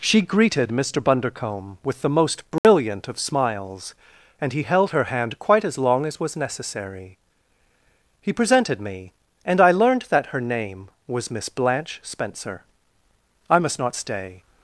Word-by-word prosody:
She 220 0 +6
greeted 195 - +2
Mister 135 +3 -1
Bundercombe 105 -7 -2
with 135 -1 -5
the 150 - 0
most 160 +1 +2
brilliant 160 - +4
of - - -9
smiles 100 -9 -3 0.5
and 140 - -2
he 150 +3 -3
held 185 +5 +3
her - - +1
hand 120 -3 -4
quite 210 +1 +4
as 190 -8 -4
long 130 +2 +2
as 155 - -8
was 160 -2 -4
necessary. 95 - -8 1.0
He 200 - -3
presented 235 - +3
me 95 -3 -11 0.3
and 180 +2 +3
I 180 - +10
learned 245 +6 +3
that 145 -3 +2
her 135 - -5
name 110 -6 -6 0.2
was 125 -3 -5
Miss 110 -4 -6
Blanche 130 +4 -2
Spencer. - - -9 0.8
"I 170 - +6
must 155 -3 -2
not 125 -4 -3
stay 95 -5 -8
135 Hz, 155 wpm, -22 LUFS, 105-170 Hz, 1.0 s, I